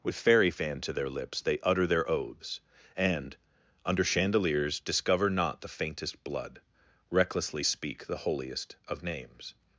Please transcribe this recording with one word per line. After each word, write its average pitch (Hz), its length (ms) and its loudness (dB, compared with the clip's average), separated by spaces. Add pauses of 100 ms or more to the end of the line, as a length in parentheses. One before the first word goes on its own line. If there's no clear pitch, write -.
With - 120 0
fairy 113 360 6
fan 73 300 -4
to - 120 -6
their 69 160 -2
lips 67 320 -6
they - 180 0
utter 90 260 4
their 82 240 2
oaths, 65 500 -4 (360)
and, 90 420 -2 (480)
under 92 180 2
chandeliers 87 760 2
discover 92 520 0
not 90 340 -2
the - 60 -12
faintest - 560 -8
blood, 64 360 -6 (500)
recklessly 87 540 0
speak - 460 -4
the - 120 -6
holiest 67 580 -4 (120)
of 78 140 -6
names. - 520 -10 (240)